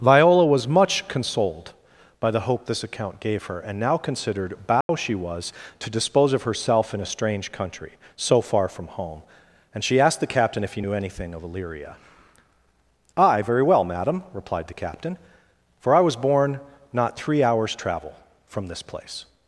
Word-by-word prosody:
Viola 160 +8 +8
was 140 -5 +3
much 190 +5 +4
consoled 130 -4 -3 0.5
by 115 - +1
the 115 0 0
hope 125 0 -2
this 115 -2 -3
account 100 -3 -8
gave 105 -2 -3
her, 90 -5 -8
and 100 +3 -9
now 135 +9 +2
considered 120 - -5
bow 120 +8 +2
she 120 -7 -2
was 85 -1 -7 0.3
to - - -7
dispose 135 +5 +3
of 135 - 0
herself 110 0 +1
in 105 - -5
a - - -6
strange 105 0 -3
country, - - -9 0.2
so - - +3
far - - 0
from - - -13
home; 80 -5 -10 0.5
and - - -7
she 130 - +3
asked 160 +4 +5
the 150 - -2
captain 110 -4 +1
if 100 - -6
he 105 - -6
knew 100 0 -4
anything 95 -3 -6
of 80 - -13
Illyria. 85 -4 -11 1.2
"Aye, 105 - +6
very 120 +4 +2
well, - - +6
madam," 115 - -3
replied 85 -1 -7
the 85 - -15
captain, 170 +2 -8 0.6
"for - - +2
I - - +8
was 165 -6 +3
born 140 +2 +2 0.3
not 120 -1 0
three 150 -2 +1
hours' 110 -2 +2
travel - - -6 0.3
from 105 -3 -8
this 85 - -10
place." - - -12
115 Hz, 180 wpm, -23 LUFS, 100-140 Hz, 1.2 s, Viola